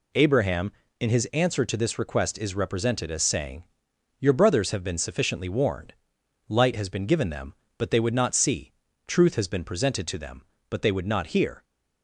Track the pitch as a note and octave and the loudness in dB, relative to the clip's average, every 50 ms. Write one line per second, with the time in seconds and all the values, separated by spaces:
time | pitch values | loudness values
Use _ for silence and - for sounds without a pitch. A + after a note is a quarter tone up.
0 | _ _ _ - D3 D#3 C#3 B2 G#2 F#2+ F2+ F2 F2+ G#2 _ _ _ _ _ _ | _ _ _ 4 4 6 6 4 4 2 0 0 -2 -4 _ _ _ _ _ _
1 | C3 A2 A#2 A#2+ - - - D3+ F3 F3 - - B2 - - G#2 A#2 A2 - - | 0 2 2 2 0 0 -2 0 0 0 0 -2 -2 -2 0 -2 -2 -2 -2 -4
2 | A2 - - A#2+ F#2 E2 - - A2 G2+ F#2 G2+ F#2+ - - F#2 F#2+ B2 B2 - | -6 -2 0 0 0 0 -4 -6 -8 -6 -2 -4 -4 -2 -2 -2 -2 -2 -2 -2
3 | - D#2 D#2+ D#2+ - - - F2 D2+ C2+ C2+ D2+ - _ _ _ _ _ _ _ | -6 -6 -4 -2 -2 -2 -2 -2 -4 -6 -10 -14 -18 _ _ _ _ _ _ _
4 | _ _ _ _ C3 C#3 C3+ B2 F#3+ A3 E3+ A2+ F#2+ - - G2+ F2+ F#2+ F2 E2 | _ _ _ _ 2 2 4 6 4 4 6 2 0 0 -4 -4 -4 -4 -4 -4
5 | - - - - - - - - F#2 F2+ F#2 A#2+ C#3+ A2+ C#2+ - - - _ _ | -6 -4 -4 -2 -2 -2 -4 -6 -6 -4 -2 0 0 -2 -2 -6 -12 -20 _ _
6 | _ _ _ _ _ _ _ _ _ _ A2 A2+ B2+ C3 A#2 G#2+ G2+ F#2 - G2 | _ _ _ _ _ _ _ _ _ _ 2 4 4 4 2 -2 -6 -4 -4 -6
7 | G2 G#2 E3+ E3 B2+ E2+ D2+ C#2 C2+ C#2 - _ _ _ _ _ A#2 F#2+ - A#2 | 2 2 2 2 2 -2 -4 -6 -10 -12 -16 _ _ _ _ _ -4 0 2 2
8 | A2+ A#2 A2+ B2+ B2+ A2 - - - D3+ A#2 D2 - _ _ _ _ _ _ _ | 2 2 2 0 0 0 0 0 0 0 0 -2 -6 _ _ _ _ _ _ _
9 | _ - - F3 F3 E3+ - - G2+ - - F#2 E2 - F2+ F2 B2+ C#3 A#2+ - | _ -2 4 6 6 6 4 0 -2 -2 -4 -6 -4 -6 -4 0 0 0 0 -2
10 | F2+ - - E2+ D2 C2 C2 C2 _ _ _ _ _ _ A2+ A2 - A2+ F#2+ F#2+ | -6 -6 -8 -8 -10 -12 -14 -16 _ _ _ _ _ _ -6 0 0 2 2 2
11 | F2 G2+ A2 F#2+ F2+ - - G3+ D3+ - - - _ _ _ _ _ _ _ _ | 0 0 -2 -2 -2 0 0 0 0 0 -2 -12 _ _ _ _ _ _ _ _